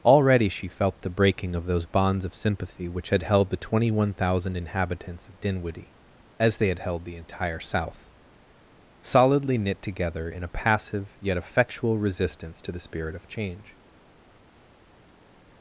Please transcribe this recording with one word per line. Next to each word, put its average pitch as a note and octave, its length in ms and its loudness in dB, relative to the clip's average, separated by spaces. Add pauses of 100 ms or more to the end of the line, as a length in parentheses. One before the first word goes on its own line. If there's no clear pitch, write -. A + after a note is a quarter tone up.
Already C3 460 6
she - 180 -6
felt - 360 -2
the F#2 80 -4
breaking F#2 420 2
of E2+ 120 -4
those F2 200 0
bonds F#2+ 400 2
of G2+ 80 -6
sympathy F#2 540 -4
which F2+ 220 -8
had G2+ 140 2
held G2+ 280 4
the F2+ 60 -4
twenty A2+ 340 0
one G#2 240 2
thousand F#2 420 0
inhabitants F2 680 -6
of G2 120 -20
Dinwiddie, F2+ 560 -6 (440)
as A2+ 180 4
they G2+ 120 2
had F2 100 -2
held E2+ 260 -6
the F2 100 -10
entire E2+ 440 -8
South, - 500 -6 (920)
solidly C3 560 4
knit G2 240 -2
together F2 440 -4
in F2 160 -8
a F2 40 -6
passive G#2+ 720 -2
yet F#2+ 180 -2
effectual A2+ 640 0
resistance F2+ 640 -4
to - 80 -8
the F2 80 -8
spirit D#2+ 340 -8
of - 140 -14
change. G2+ 500 -10 (1800)